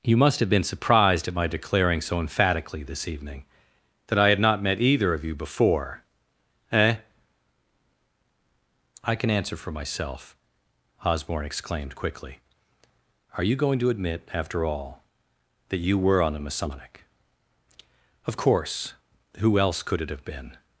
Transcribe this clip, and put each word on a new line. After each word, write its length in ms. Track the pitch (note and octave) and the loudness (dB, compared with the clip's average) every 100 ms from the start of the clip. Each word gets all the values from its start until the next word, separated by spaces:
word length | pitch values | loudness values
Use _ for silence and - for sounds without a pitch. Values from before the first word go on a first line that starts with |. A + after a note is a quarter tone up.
You 140 | - A2+ | 4 4
must 220 | C#3 - | 4 4
have 100 | G2+ | 2
been 140 | G2+ | 2
surprised 640 | F2 - - A#2 G2 F2+ - | 0 -6 4 6 6 2 -2
at 80 | |
my 100 | F2+ | -2
declaring 560 | E2+ E2+ - G2+ F2+ E2 | -2 -4 -2 2 2 0
so 180 | - F2 | -2 -4
emphatically 640 | D#2 - F#2+ E2 - D#2 | -2 2 2 2 -4 -12
this 260 | C#2 C#2 - | -10 -10 -8
evening 380 | D2+ C#2+ C2+ - _ _ _ _ _ _ | -8 -10 -14 -18 _ _ _ _ _ _
that 100 | G2+ | 4
I 120 | G2+ | 4
had 100 | G2+ | 6
not 240 | A2 G#2 | 4 2
met 180 | G2+ G2 | 0 2
either 320 | B2+ C#3 F#2+ | 2 2 2
of 100 | D#2 | 0
you 120 | D#2 | -4
before 680 | D2+ D#2 - A2 D#2 C2+ - _ _ _ _ _ _ _ | -8 -10 2 4 4 -2 -12 _ _ _ _ _ _ _
eh?" 240 | A2 G#2+ A2 _ _ _ _ _ _ _ _ _ _ _ _ _ _ _ _ _ _ _ - | 2 4 2 _ _ _ _ _ _ _ _ _ _ _ _ _ _ _ _ _ _ _ -8
"I 120 | - | -4
can 140 | A2+ A#2+ | 0 0
answer 260 | G#2 - | 0 -2
for 160 | E2+ - | -8 -8
myself," 640 | D#2 D2 - D2+ C2 - _ _ _ _ _ _ _ | -8 -8 -6 -6 -8 -16 _ _ _ _ _ _ _
Osborne 400 | F2+ E2 - D#2+ | -2 -2 -2 -6
exclaimed 480 | D2 - - E2 C#2 | -6 -10 -6 -6 -6
quickly. 480 | - E2 - C#2 C2+ _ _ _ _ _ _ _ _ _ - | -6 -8 -8 -18 -18 _ _ _ _ _ _ _ _ _ -2
"Are 60 | |
you 120 | F#2 | 0
going 220 | C3 C#3+ C3 | 0 0 2
to 140 | B2 | 0
admit, 360 | A2 F2+ E2 - | 0 -4 -6 -6
after 320 | E2+ E2 F2 | -6 -4 -4
all, 400 | D#2+ D2 C2+ - _ _ _ _ _ _ _ | -2 -4 -10 -16 _ _ _ _ _ _ _
that 160 | F#2 | -4
you 140 | F2 G2 | 0 2
were 240 | F#2+ F#2+ | 4 4
on 100 | D#2+ | 2
the 60 | D2+ | -2
Masonic?" 680 | D2 - D2+ C#2 - - _ _ _ _ _ _ _ - _ _ _ _ | -8 -6 -6 -8 -16 -20 _ _ _ _ _ _ _ -20 _ _ _ _
"Of 100 | - | -8
course! 600 | - C#3+ F#2+ D2+ - - - _ _ _ - | 0 2 2 0 -10 -10 -14 _ _ _ 0
Who 220 | A2 G2+ | 2 4
else 240 | G2 E2+ | 2 0
could 180 | - E2+ | -4 -4
it 80 | D2+ | -4
have 160 | D2 | -8
been? 320 | - C#2 B1 - _ _ | -10 -12 -14 -18 _ _